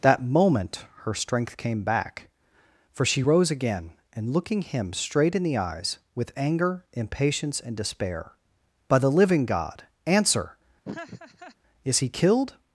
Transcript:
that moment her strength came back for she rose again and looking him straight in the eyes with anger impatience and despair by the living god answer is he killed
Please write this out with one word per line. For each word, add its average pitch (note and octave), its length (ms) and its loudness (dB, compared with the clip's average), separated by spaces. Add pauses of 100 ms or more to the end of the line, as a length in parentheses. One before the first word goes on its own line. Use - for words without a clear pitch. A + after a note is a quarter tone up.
that C3+ 220 6
moment C3+ 600 2 (180)
her A2 100 -4
strength - 440 -4
came A2 260 -4
back G#2+ 460 -2 (600)
for - 140 -4
she - 180 0
rose D#3 320 4
again G#2+ 440 -4 (180)
and A#2 180 -4
looking F3+ 300 -2
him A2 320 -4
straight D#3+ 420 0
in F#3+ 80 0
the D3+ 140 -2
eyes E2+ 440 -4 (140)
with A#2+ 220 -6
anger E3 560 -2
impatience C#3 680 -2
and A#2 140 -10
despair F#2+ 580 -6 (560)
by C3+ 100 6
the C3+ 120 4
living E3+ 360 4
god E2+ 380 -4 (200)
answer D#3 540 0 (1300)
is C3 140 0
he C3 100 -2
killed A#3 460 0 (200)